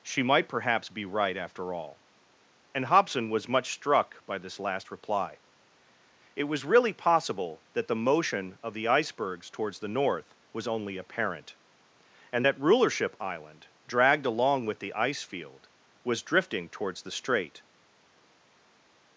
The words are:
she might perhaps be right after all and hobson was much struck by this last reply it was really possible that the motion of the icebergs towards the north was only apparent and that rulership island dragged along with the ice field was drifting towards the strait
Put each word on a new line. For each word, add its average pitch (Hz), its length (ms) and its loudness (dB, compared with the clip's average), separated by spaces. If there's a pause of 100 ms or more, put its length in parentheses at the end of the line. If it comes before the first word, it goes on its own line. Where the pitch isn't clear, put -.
she - 220 -2
might 139 260 2
perhaps 117 400 -2
be 101 160 -8
right 95 320 0
after 90 360 -8
all 78 280 -10 (720)
and 131 120 -2
hobson 139 440 4
was 110 180 0
much 123 240 2
struck - 540 0
by 98 120 -6
this 92 220 -12
last 98 300 -4
reply 92 500 -4 (960)
it 143 100 -2
was 143 200 -4
really 220 280 6
possible 98 720 0 (100)
that 117 140 -2
the 120 80 0
motion 113 680 0
of 113 100 -8
the 110 140 -4
icebergs 113 640 -2
towards 104 300 -6
the 107 100 -8
north 110 460 -2 (180)
was 117 140 -6
only 107 300 -6
apparent 92 600 -6 (760)
and 123 160 2
that 139 140 4
rulership 151 600 4
island 80 500 -10 (180)
dragged 135 400 4
along 123 400 2
with 104 120 -4
the 98 140 -8
ice 127 300 -2
field 73 460 -12 (360)
was 120 180 -2
drifting 117 460 0
towards - 340 -6
the 92 80 -12
strait 98 520 -2 (1500)